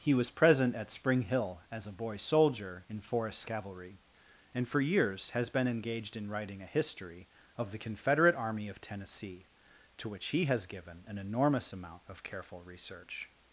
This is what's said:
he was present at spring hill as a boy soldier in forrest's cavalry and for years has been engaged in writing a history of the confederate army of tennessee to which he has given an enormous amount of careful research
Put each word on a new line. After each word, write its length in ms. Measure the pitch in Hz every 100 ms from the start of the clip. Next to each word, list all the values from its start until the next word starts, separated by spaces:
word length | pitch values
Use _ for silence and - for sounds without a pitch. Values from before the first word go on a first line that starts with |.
he 140 | -
was 160 | 131 120
present 440 | - 165 139 127
at 140 | 113 107
spring 320 | - 135 127
hill 400 | 101 127 98 87 -
as 140 | 110
a 60 | 98
boy 260 | 92 113 104
soldier 680 | - 156 156 117 98 90 -
in 120 | 107
forrest's 440 | - 120 110 98
cavalry 560 | - 110 98 90 90 101 _ - - - -
and 100 | 123
for 140 | 123 147
years 520 | 139 196 113 95 -
has 180 | 120 117
been 180 | 135 127
engaged 480 | 117 113 113 104
in 140 | 113 104
writing 340 | 104 101 98
a 140 | 92 151
history 500 | 151 - 90 87 87 - - -
of 160 | 110
the 100 | 107
confederate 540 | 117 104 - 143 170 165
army 320 | 113 107 104
of 100 | -
tennessee 680 | - 101 98 - 101 90 90 _ - - - -
to 100 | 113
which 200 | 101 -
he 180 | 156
has 220 | 151 123 95
given 360 | 95 87 87 92
an 120 | 101
enormous 540 | 101 113 147 135 -
amount 300 | 95 87 85 -
of 160 | 95
careful 400 | - 98 - 90
research 680 | 87 90 - 90 - - - - _